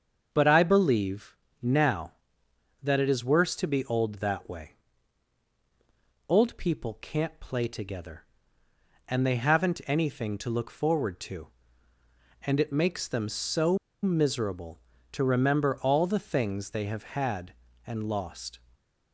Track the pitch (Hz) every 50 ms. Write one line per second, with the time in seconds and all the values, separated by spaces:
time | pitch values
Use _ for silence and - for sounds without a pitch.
0 | _ _ _ _ _ _ _ 147 143 151 151 165 175 165 196 196 190 147 120 107
1 | 98 95 98 107 - - _ _ _ _ _ _ - 120 131 151 151 135 104 87
2 | 78 - _ _ _ _ _ _ _ _ _ _ _ _ _ _ - 143 139 135
3 | 139 135 135 120 113 127 147 170 180 - - - - 156 143 135 127 - 117 117
4 | 113 110 104 98 107 101 98 95 - - 90 82 78 - _ _ _ _ _ _
5 | _ _ _ _ _ _ _ _ _ _ _ _ _ _ _ _ _ _ _ _
6 | _ _ _ _ _ - 165 202 240 226 - - - 175 156 - - 117 107 -
7 | - - - 151 160 160 - - - - - 123 120 117 - - 104 95 98 90
8 | 82 87 82 - _ _ _ _ _ _ _ _ _ _ _ _ _ _ _ _
9 | _ - 127 127 131 131 127 120 117 147 156 160 180 180 165 - - - 139 160
10 | 165 147 - - 117 107 104 101 - 120 113 117 113 - - - 147 156 165 156
11 | 131 101 90 - - - 95 82 76 - _ _ _ _ _ _ _ _ _ _
12 | _ _ _ _ _ _ _ _ - - 139 143 156 - 143 147 165 185 180 -
13 | - - - 120 107 104 - - - - - 165 156 170 185 196 _ _ _ _
14 | - 190 175 160 151 139 - 127 113 101 92 87 85 82 80 - _ _ _ _
15 | _ _ - - 135 131 127 123 131 139 143 147 143 139 127 - - 131 139 151
16 | 175 180 214 202 - - - 139 117 101 98 101 101 - - 110 104 101 110 107
17 | - - - 143 139 127 104 90 90 90 - _ _ _ _ _ _ - 117 110
18 | 107 107 107 101 92 82 - - - - - - _ _ _ _ _ _ _ _
19 | _ _